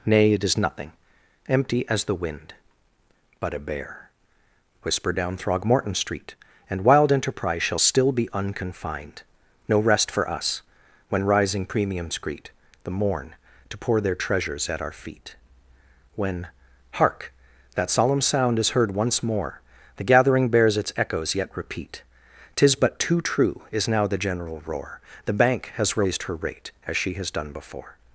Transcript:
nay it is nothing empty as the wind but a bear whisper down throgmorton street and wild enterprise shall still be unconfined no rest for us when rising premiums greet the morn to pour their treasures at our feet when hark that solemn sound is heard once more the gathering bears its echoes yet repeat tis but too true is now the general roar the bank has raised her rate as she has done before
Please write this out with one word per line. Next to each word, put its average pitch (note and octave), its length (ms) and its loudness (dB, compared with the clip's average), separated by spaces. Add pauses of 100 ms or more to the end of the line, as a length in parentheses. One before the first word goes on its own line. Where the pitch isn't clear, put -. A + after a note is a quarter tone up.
nay G#2+ 300 6
it G2 100 0
is F#2+ 140 0
nothing E2 360 -4 (540)
empty C3 400 0
as A2 180 -2
the G2+ 100 -2
wind D#2 400 -8 (840)
but F2 140 -4
a D2 60 -6
bear D2 500 -10 (720)
whisper - 300 -2
down F2+ 240 -2
throgmorton G2+ 580 0
street - 420 -8 (340)
and F#2+ 160 -2
wild C#3+ 260 8
enterprise F2+ 500 -2
shall - 160 -2
still C3 340 2
be A#2+ 200 -2
unconfined F2+ 920 -6 (440)
no G#2+ 120 4
rest G#2+ 320 2
for - 180 0
us - 320 -6 (460)
when G2 160 0
rising G2+ 420 2
premiums F#2 520 -4
greet - 340 -10 (320)
the F#2 80 -6
morn F#2+ 420 -2 (360)
to - 80 -12
pour A2+ 220 2
their G2 140 0
treasures F2+ 560 -4
at D#2+ 100 -4
our D2 120 -6
feet - 440 -16 (760)
when F#2 320 -4 (460)
hark - 400 2 (420)
that F2+ 160 -2
solemn C3 320 2
sound B2 380 2
is G#2+ 100 0
heard A2+ 220 2
once A2 320 0
more G#2+ 380 -4 (340)
the G2+ 80 -8
gathering B2+ 440 6
bears A2+ 300 4
its - 180 -4
echoes E2+ 380 -4
yet F#2+ 220 -4
repeat - 480 -10 (500)
tis C#3 220 6
but - 240 0
too E3+ 200 0
true C3 440 0 (100)
is G#2+ 160 -2
now A2 200 2
the G2 100 -2
general F2 480 -4
roar D2+ 340 -8 (240)
the G#2+ 100 -2
bank A#2+ 420 0
has - 200 0
raised G2 280 0
her F2 120 -6
rate D#2+ 360 -8 (140)
as E2 120 -4
she F#2 160 -4
has F#2 180 -6
done D2+ 220 -6
before - 440 -14 (160)